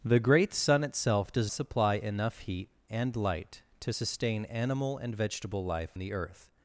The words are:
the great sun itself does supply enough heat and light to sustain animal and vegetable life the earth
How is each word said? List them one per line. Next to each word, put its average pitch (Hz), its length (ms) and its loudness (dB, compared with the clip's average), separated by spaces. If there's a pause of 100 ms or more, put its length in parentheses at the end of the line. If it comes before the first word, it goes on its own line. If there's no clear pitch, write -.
the 120 160 6
great 143 340 6
sun 147 300 2
itself 107 480 0
does 110 200 0
supply 104 460 2
enough 107 420 -2
heat 92 320 -6 (180)
and 117 260 -4
light 98 480 -4 (180)
to - 120 -4
sustain 110 540 -2
animal 135 540 -2
and 120 180 -6
vegetable 101 480 -4
life 82 340 -2
the 95 140 -6
earth 90 380 -6 (140)